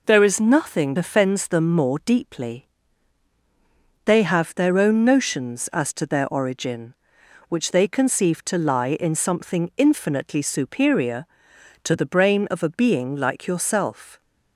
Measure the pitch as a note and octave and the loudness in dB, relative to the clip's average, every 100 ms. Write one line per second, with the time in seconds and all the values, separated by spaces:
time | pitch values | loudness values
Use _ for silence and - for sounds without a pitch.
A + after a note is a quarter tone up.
0 | - G#3+ G3+ F#3 A3 C#4+ - F3+ C#3+ C#3 | 4 4 4 2 4 4 2 -2 -2 -2
1 | E3+ G#3+ G3 G3 - E3+ E3 E3+ C3 C#3+ | 0 2 2 0 -2 0 2 2 0 -2
2 | - A#3+ - - A#2+ A#2+ _ _ _ _ | 0 0 -2 -10 -10 -10 _ _ _ _
3 | _ _ _ _ _ _ _ _ _ _ | _ _ _ _ _ _ _ _ _ _
4 | - A3 F3 F3 D#3+ - F3+ F#3 G#3 A3 | 2 4 4 0 0 -2 0 2 2 4
5 | A#3 C4+ - C#3+ B2 A#2+ - C#3 C#3+ - | 4 2 0 -6 -6 -8 -6 -4 -4 -6
6 | D3+ D3 C3+ C#3+ C3 B2+ C3 A#2 A#2 _ | -2 -2 -2 -2 -4 -6 -8 -8 -12 _
7 | _ _ _ - _ E3 - F3+ G#3 - | _ _ _ -20 _ -6 0 2 2 2
8 | C4 - F3+ D#3 - F3+ D3+ C3 B2 D#3 | 0 2 0 0 -4 -2 0 0 -2 -2
9 | E3 D#3 - F3 - F3+ E3+ - C#4+ D4+ | -2 -2 -2 -4 -4 -4 -4 2 2 2
10 | - C#3 - D3+ C#3+ - C3+ - C#4+ B3+ | -2 -4 -4 -6 -4 -4 -6 -2 0 0
11 | A#2+ A#2 D#3+ _ _ - - _ - D#3+ | -2 -6 -12 _ _ -20 -20 _ -4 -2
12 | C#3+ F3+ G3 G3+ G3+ F#3 E3 - A#3+ D3 | 0 2 2 2 -2 -4 -6 0 0 0
13 | B2 C#3+ C3 - - F3+ - G#3 C#3+ - | -2 -4 -4 -4 -6 -4 -2 -2 -2 -6
14 | - - _ _ _ | -20 -20 _ _ _